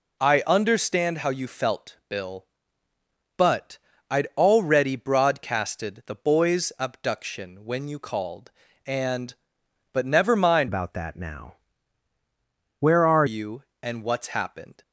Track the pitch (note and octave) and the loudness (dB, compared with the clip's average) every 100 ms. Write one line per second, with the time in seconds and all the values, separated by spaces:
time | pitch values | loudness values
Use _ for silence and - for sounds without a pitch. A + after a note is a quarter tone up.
0 | _ _ C3+ C#3+ - F#3+ G#3+ A#3 - F3+ | _ _ 2 2 4 2 4 0 0 0
1 | F3 E3 C#3+ C3+ B2+ - A#2+ G2+ - _ | 0 -2 -4 -4 -8 -4 -2 -2 -10 _
2 | _ G2+ F#2+ F#2+ _ _ _ _ _ _ | _ -8 -6 -12 _ _ _ _ _ _
3 | _ _ _ - F3+ A#2+ _ - _ _ | _ _ _ 2 2 2 _ -20 _ _
4 | _ C#3 - - F3+ A3+ E3+ D3+ C#3 C3 | _ -4 -2 2 4 4 6 4 4 -4
5 | C3 C3+ C#3 C3+ - A2+ G#2 - G#2+ G2 | 0 2 2 0 -4 -4 -4 -8 -10 -10
6 | - G#2+ D3+ D#3 E3+ F3 - - C3 - | -14 -4 2 4 4 0 -4 -6 -8 -4
7 | B2 A2 - - F#2 F#2 G#2+ B2+ C#3+ D3 | -4 -4 -8 -12 -14 -14 -8 -8 -6 -12
8 | - G#2+ F2+ F2 - _ _ _ - C3+ | -6 -6 -6 -10 -20 _ _ _ -8 -4
9 | C3 B2+ B2 - _ _ _ _ _ C3 | -4 -4 -8 -16 _ _ _ _ _ -4
10 | B2+ D#3 F#3+ A3 F3+ E3 B2+ F#2+ F2+ F#2 | 2 2 4 4 4 4 0 -4 -4 -6
11 | E2 D#2+ E2+ D2 A#1 _ _ _ _ _ | -8 -8 -12 -12 -16 _ _ _ _ _
12 | _ _ _ _ _ _ _ _ D3 E3+ | _ _ _ _ _ _ _ _ 2 4
13 | E3 D#3+ C#3+ A2 G#2 A#2+ _ _ D3 A#2+ | 6 4 2 -2 -8 -10 _ _ -8 -6
14 | G#2+ A#2 - A2+ F#2 - - _ _ | -4 -4 -2 -4 -6 -8 -20 _ _